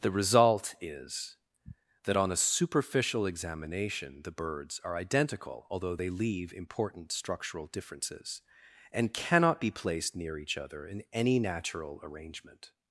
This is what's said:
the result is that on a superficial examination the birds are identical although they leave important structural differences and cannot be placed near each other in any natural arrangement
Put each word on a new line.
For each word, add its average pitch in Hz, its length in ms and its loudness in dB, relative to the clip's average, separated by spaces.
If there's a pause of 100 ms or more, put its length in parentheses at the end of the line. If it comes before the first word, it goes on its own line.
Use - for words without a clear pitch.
the 107 80 2
result 101 720 6
is 71 560 -10 (680)
that 98 120 4
on 95 140 4
a 90 40 0
superficial 131 920 2
examination 82 960 -6
the 87 80 -8
birds 78 520 -6
are 87 120 -4
identical 92 760 -2
although 90 280 -2
they 90 160 -2
leave 90 420 -2
important 95 580 -6
structural - 540 -6
differences - 760 -10 (500)
and 113 220 0
cannot 170 440 4
be 110 120 0
placed - 440 -2
near 82 220 -4
each 76 180 -6
other 73 320 -10
in 101 160 -10 (100)
any 123 260 4
natural 85 640 -2
arrangement 78 720 -14 (180)